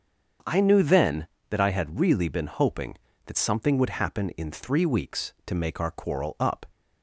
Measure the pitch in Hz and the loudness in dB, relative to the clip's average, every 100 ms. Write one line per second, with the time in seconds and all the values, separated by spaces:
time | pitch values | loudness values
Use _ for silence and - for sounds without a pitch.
0 | _ _ _ _ - 165 196 202 151 180 | _ _ _ _ -2 2 6 6 6 6
1 | 98 76 80 _ _ 104 101 95 76 87 | 4 0 -8 _ _ 0 2 2 -4 0
2 | 185 110 85 82 76 - 135 - 62 50 | 2 2 0 -2 -6 -2 -2 0 -10 -10
3 | _ _ - - - 110 147 135 123 - | _ _ -8 -4 -2 0 0 0 0 -2
4 | 92 - 98 - 78 - - 143 175 113 | -4 -2 -4 -4 -8 -8 -4 0 2 0
5 | 67 - - _ - 90 82 - 82 - | -2 -10 -10 _ -6 -4 -2 -4 -6 -4
6 | - 69 76 - 131 - - _ _ _ | -6 -4 -6 -2 -4 -4 -12 _ _ _